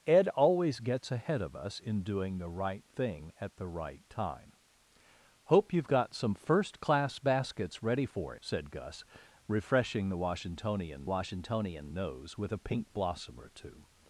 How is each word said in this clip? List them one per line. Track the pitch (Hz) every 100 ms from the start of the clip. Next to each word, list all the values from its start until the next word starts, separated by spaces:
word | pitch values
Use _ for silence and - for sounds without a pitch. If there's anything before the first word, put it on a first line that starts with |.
| -
"Ed | 175 196
always | - 147 180 170 120
gets | 117 127 -
ahead | 120 - 147
of | 78
us | 64 92 -
in | 110 107
doing | 92 98 95 92
the | 87
right | 87 95 98 _
thing | - 127 78 78 -
at | 101 -
the | 90
right | 85 78 71 _
time. | - 92 64 - _ _ _ _ _ _ - _ _
Hope | - 180 -
you've | 175 139
got | 131 117
some | - 117
first | 98 - 175 196 -
class | - 143 139 -
baskets | 135 131 131 - 95 -
ready | 110 127
for," | 131 101 73 58
said | - 87 73
Gus, | 76 64 - - - - - -
refreshing | 107 - 131 113 113 98
the | 90
Washingtonian | 90 87 95 85 107 104 82 69 82
Washingtonian | 92 98 92 85 113 101 80 73
nose | 85 90 65 80 -
with | 101
a | 104
pink | - 117 107
blossom | 104 90 85 - -
or | 58
two. | - 85 73 78 _